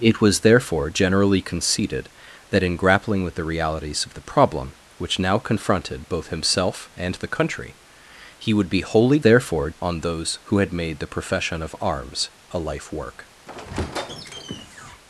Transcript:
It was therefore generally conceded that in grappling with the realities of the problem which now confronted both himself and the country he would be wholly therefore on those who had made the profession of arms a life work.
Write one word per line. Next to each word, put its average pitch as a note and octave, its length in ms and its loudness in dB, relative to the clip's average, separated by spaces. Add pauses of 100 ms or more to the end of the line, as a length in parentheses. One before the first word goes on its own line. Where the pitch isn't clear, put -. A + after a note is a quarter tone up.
It A2+ 180 4
was G#2 200 6
therefore G2 500 4
generally G2 540 4
conceded - 640 -4 (400)
that G2 140 2
in F2+ 120 0
grappling F#2+ 480 2
with E2+ 120 -6
the F2 80 -6
realities D#2+ 600 -4
of - 120 -12
the - 120 -16
problem D2 460 2 (240)
which - 220 -4
now F#2+ 180 2
confronted F#2+ 720 -2
both - 200 -6
himself F2+ 680 -2
and F2+ 180 -4
the - 120 -8
country - 500 -4 (600)
he - 140 -2
would G2+ 180 4
be F#2 120 0
wholly B2 380 4
therefore A2 600 4
on F2 220 -2
those E2 440 -4
who G2+ 120 2
had F#2 160 2
made E2 260 -4
the D#2+ 80 -8
profession F2 540 -4
of D#2+ 180 -8
arms C#2+ 520 -6 (180)
a - 80 -8
life D2+ 340 -8
work. - 380 -12 (1800)